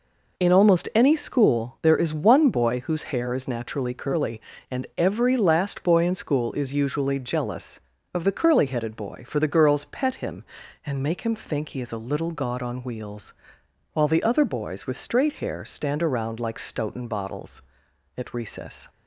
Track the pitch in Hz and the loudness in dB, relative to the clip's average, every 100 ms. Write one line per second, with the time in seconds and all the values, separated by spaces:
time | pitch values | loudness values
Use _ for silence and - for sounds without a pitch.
0 | _ _ _ _ 180 180 214 180 - 226 | _ _ _ _ 4 6 8 6 2 4
1 | 262 311 - - 185 117 120 _ 160 - | 4 4 0 4 4 4 -2 _ 2 4
2 | 165 151 180 285 302 131 117 127 - 156 | 2 2 4 6 4 2 0 0 -2 -4
3 | - 127 123 131 127 120 123 147 123 123 | -2 -4 -2 -4 -4 -6 -4 -4 -4 -4
4 | 139 165 120 113 - - _ 127 - - | -2 0 -2 -4 -14 -20 _ -6 -6 0
5 | 180 208 247 254 185 160 202 - - 170 | 0 2 2 4 4 2 0 -2 2 4
6 | 175 185 - 135 117 - 135 143 139 147 | 4 -2 0 0 0 -2 -2 0 0 0
7 | 135 139 127 160 117 - - - _ _ | -2 -2 -2 -2 -2 -6 -10 -14 _ _
8 | _ 175 170 196 330 269 143 123 110 110 | _ -2 -2 2 4 4 4 0 -4 -6
9 | 101 - - 147 147 165 151 147 - - | -8 -8 -4 0 2 4 4 2 -2 -2
10 | 262 - 95 87 - - - - - 139 | -2 -2 -6 -6 -14 -20 -20 -12 -6 -2
11 | 139 180 226 220 - 147 151 135 123 113 | -2 -2 -2 -4 -2 -4 -4 -6 -6 -6
12 | 113 151 165 160 127 123 123 123 123 113 | -4 -2 -2 -4 -4 -2 -4 -6 -6 -6
13 | 104 107 - _ - - _ _ _ 160 | -8 -10 -14 _ -20 -20 _ _ _ 0
14 | 147 160 - 247 233 120 87 95 - 127 | 2 4 2 2 0 0 -4 -6 -6 -6
15 | - 240 294 - 101 82 104 - 143 147 | 0 0 0 -2 -4 -4 -8 -6 -4 -2
16 | 165 123 110 113 117 - - - 110 - | 0 0 -2 -4 -4 -4 -6 -4 -4 -4
17 | 120 107 98 98 - - _ _ _ _ | -4 -4 -4 -8 -10 -18 _ _ _ _
18 | _ - 123 120 113 - 98 - - _ | _ -10 -8 -6 -8 -10 -12 -14 -20 _